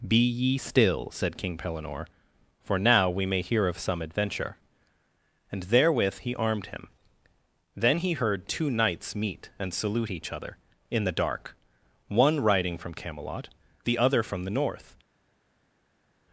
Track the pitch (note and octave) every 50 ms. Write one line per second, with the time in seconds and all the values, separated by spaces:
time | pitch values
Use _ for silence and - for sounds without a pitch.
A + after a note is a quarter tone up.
0 | - F#2 A2+ A#2 A#2+ B2 A#2+ A#2+ B2+ B2+ C3 C3 - - - C3+ A2+ F#2+ E2 B1+
1 | A#1+ - - - - - - - - F#2 E2+ D#2 - F2 E2 D#2+ D#2 D2 C#2+ C#2+
2 | - - _ _ _ _ _ _ _ _ _ _ _ - G2+ F#2 G2 A#2 A#2+ G#2
3 | F#2+ F#2 F2+ G2 F#2+ F#2+ F#2+ F#2 F2 - A#2+ A2 G2+ F2+ F2 - - - F2+ E2+
4 | E2 D#2+ - G#2 G#2 G#2 - - - - - _ _ _ _ _ _ _ _ _
5 | _ _ _ _ _ _ _ _ _ _ - G2 F2 F#2 A2 B2 D3 E3 D#3 B2
6 | G2+ G2 - - - B2 B2 - A2+ A2 A2 G#2+ F#2 - - - - - _ _
7 | _ _ _ _ _ _ _ _ _ _ _ _ _ _ _ G2+ A2 A#2+ D3+ E3+
8 | D#3+ F#3 E3 A#2+ B2+ A2 G2+ F#2+ F#2 - - - D#3+ D3 B2 A2+ A2+ G#2 E2+ -
9 | - - - G#2 G#2+ G#2 F2 - - - _ - G2 F#2 - - - G#2 G#2 A#2
10 | A2+ G#2 F#2+ D#2+ - - - D#2+ - - - _ _ _ _ _ _ _ B2+ A2+
11 | G#2 F#2+ E2+ - F2 D2+ A#1 - - - - _ _ _ _ _ _ _ _ _
12 | _ _ G2+ A2 B2+ D3 D#3+ D3+ A#2 G#2+ G2+ F#2+ F2+ F2+ E2+ E2 - F2 E2 -
13 | - E2+ D#2 D2+ D2+ D#2 D#2 A#2 - - _ _ _ _ _ _ _ B2 A#2+ -
14 | A#2+ C3 C3+ A#2+ A2 - G#2 F2+ F2+ G2 G2+ B2+ D3 A#2 E2+ - - - - _
15 | _ _ _ _ _ _ _ _ _ _ _ _ _ _ _ _ _ _ _ _
16 | _ _ _ _ _ _